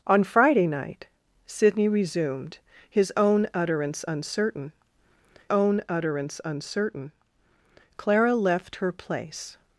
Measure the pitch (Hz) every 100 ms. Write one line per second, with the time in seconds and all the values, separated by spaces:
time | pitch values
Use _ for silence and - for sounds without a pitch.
0 | - 202 190 226 269 247 175 143 - -
1 | - _ _ _ - - 214 202 214 208
2 | 180 175 151 131 135 - _ - _ 214
3 | 196 - 208 208 214 185 170 156 143 151
4 | - 151 156 - 214 147 143 _ _ _
5 | _ _ _ _ _ 202 202 202 - 170
6 | 160 143 143 - 160 147 - 208 214 -
7 | 135 _ _ _ _ _ _ _ _ -
8 | - 208 233 240 190 175 - - 185 175
9 | - 147 151 - - - _